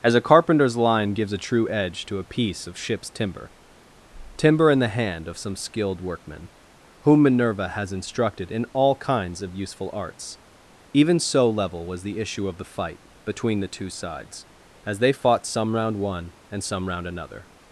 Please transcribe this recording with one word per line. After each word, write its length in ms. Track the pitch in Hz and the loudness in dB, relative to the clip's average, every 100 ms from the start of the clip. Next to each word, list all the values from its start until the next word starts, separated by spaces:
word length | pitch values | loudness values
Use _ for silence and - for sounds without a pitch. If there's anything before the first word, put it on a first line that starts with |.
As 120 | 120 | 4
a 60 | 120 | 2
carpenter's 540 | - 160 170 156 135 | 8 6 8 4 4
line 380 | 117 117 113 101 | 2 2 2 2
gives 220 | 101 104 | -2 -2
a 40 | 101 | -4
true 320 | - 117 110 | 0 0 2
edge 360 | 104 92 82 - | 0 -2 -6 -8
to 140 | 98 | -8
a 40 | |
piece 440 | 92 - 110 90 - | -6 -2 -2 -4 -12
of 100 | 87 | -12
ship's 320 | - 110 - | -6 -6 -6
timber 420 | - 104 - - - - - - - - - - - | -6 -6 -6 -16 -20 -20 -20 -20 -20 -20 -18 -16 2
timber, 340 | 156 156 160 | 4 8 6
in 80 | 135 | 6
the 160 | 117 | 2
hand 340 | 107 110 82 82 | 0 -2 -4 -10
of 120 | 85 | -10
some 160 | 107 95 | -10 -8
skilled 440 | - 110 101 90 | -8 -4 -4 -4
workman 500 | 92 82 - 78 87 - - - - - | -8 -8 -12 -16 -18 -20 -20 -20 -20 -2
whom 240 | 147 151 | 6 6
Minerva 460 | 143 123 120 101 90 | 8 6 2 0 -4
has 220 | 104 98 | -4 -6
instructed 600 | 95 - - 113 - 90 | -6 -6 -2 -2 -2 -8
in 140 | 113 117 | -6 -4
all 200 | 135 135 | 2 2
kinds 480 | 131 - 127 90 87 | 2 -2 -2 -2 -8
of 140 | 95 92 | -10 -8
useful 340 | 98 - 95 | -10 -8 -8
arts, 460 | 101 90 - - - - - - - - | -8 -10 -12 -16 -16 -20 -20 -20 -20 0
even 240 | 139 151 175 | 2 4 4
so 320 | - 147 120 | 2 2 4
level 380 | 107 95 85 85 | 2 -4 -6 -8
was 160 | 90 | -8
the 160 | 98 98 | -6 -6
issue 280 | 107 - 98 | -6 -4 -6
of 100 | 87 | -6
the 60 | |
fight 360 | 95 - 87 76 - - | -10 -8 -8 -10 -20 -12
between 340 | - - 117 104 | -10 -4 -2 0
the 160 | 95 | -4
two 160 | - 95 | -8 -10
sides, 560 | - 87 76 - - - - - - - | -10 -10 -10 -14 -18 -20 -20 -20 -12 -8
as 140 | 101 | 2
they 120 | 127 | 2
fought 360 | 139 123 117 - | 4 4 4 0
some 260 | 117 110 | -2 0
round 240 | 113 110 104 | 0 -2 -2
one 360 | 101 90 85 - - | -4 -4 -8 -16 -10
and 100 | 101 | -8
some 260 | - 95 92 | -6 -4 -4
round 200 | 87 87 | -4 -6
another. 400 | 87 78 50 - - _ | -10 -12 -14 -18 -20 _